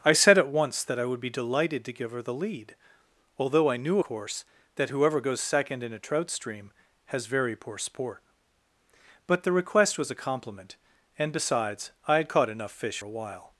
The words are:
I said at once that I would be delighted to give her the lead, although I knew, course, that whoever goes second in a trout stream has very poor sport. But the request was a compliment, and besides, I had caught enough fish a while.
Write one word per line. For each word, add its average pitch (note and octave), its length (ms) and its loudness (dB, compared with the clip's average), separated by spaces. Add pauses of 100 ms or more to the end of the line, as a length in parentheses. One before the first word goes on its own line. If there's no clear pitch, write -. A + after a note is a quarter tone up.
I D#3 100 8
said G3 260 8
at C#3+ 80 4
once C#3+ 360 0
that B2+ 140 -2
I B2 80 0
would B2 140 -4
be B2 100 -6
delighted C3 560 -2
to B2+ 80 -10
give A2+ 180 -8
her A#2+ 120 -10
the B2 100 -6
lead, D3 420 -8 (640)
although C#3+ 320 4
I B2 80 0
knew, D#3+ 240 0
course, G#2+ 420 -8 (300)
that C3+ 140 -2
whoever C#3+ 320 2
goes B2+ 200 -2
second C#3 440 -2
in A2+ 80 -8
a G#2+ 60 -12
trout E3 300 -4
stream G#2 440 -10 (340)
has A#2+ 200 -6
very B2 280 0
poor G#2 240 -12
sport. - 420 -8 (1080)
But F3+ 160 2
the F3+ 80 2
request F#3+ 440 4
was C#3+ 140 -4
a A#2 60 -8
compliment, G#2+ 580 -8 (420)
and D3+ 160 -2
besides, A#2 600 -2 (120)
I D3+ 120 4
had D#3 120 0
caught B2+ 220 4
enough G#2+ 220 -8
fish - 300 -6
a G#2 80 -10
while. G#2+ 360 -10 (120)